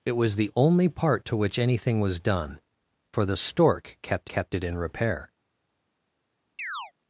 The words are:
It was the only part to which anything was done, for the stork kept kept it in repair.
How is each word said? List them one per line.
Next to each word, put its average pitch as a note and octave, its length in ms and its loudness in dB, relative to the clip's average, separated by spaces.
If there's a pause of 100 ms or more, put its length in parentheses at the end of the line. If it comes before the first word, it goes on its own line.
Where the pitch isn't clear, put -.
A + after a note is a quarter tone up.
It B2 100 -2
was A#2 220 0
the G#2+ 200 0
only E3+ 340 4
part - 360 0
to A#2 120 -2
which G#2 220 0
anything A#2+ 400 0
was F#2+ 200 0
done, E2 400 -2 (540)
for A2+ 100 0
the G2 140 0
stork - 640 2
kept - 300 -4
kept - 300 -4
it F2+ 80 -2
in F2 120 -4
repair. F2 540 -4 (1800)